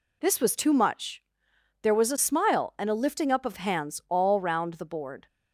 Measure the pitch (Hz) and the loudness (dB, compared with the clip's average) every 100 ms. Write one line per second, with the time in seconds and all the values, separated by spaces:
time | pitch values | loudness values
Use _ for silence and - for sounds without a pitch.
0 | _ _ 339 - 247 - 302 285 196 - | _ _ -2 2 0 2 2 4 2 0
1 | - - _ _ _ _ _ _ 220 214 | -12 -14 _ _ _ _ _ _ 2 2
2 | 226 277 - 285 415 226 123 - 208 214 | 2 0 0 2 2 2 0 -4 -2 0
3 | 277 - 285 262 262 190 190 175 147 - | -2 0 0 0 -2 -6 -2 -2 -4 -10
4 | _ 180 190 202 180 165 170 165 165 165 | _ 0 2 2 0 -2 -4 -8 -10 -8
5 | 135 123 - _ _ | -10 -14 -18 _ _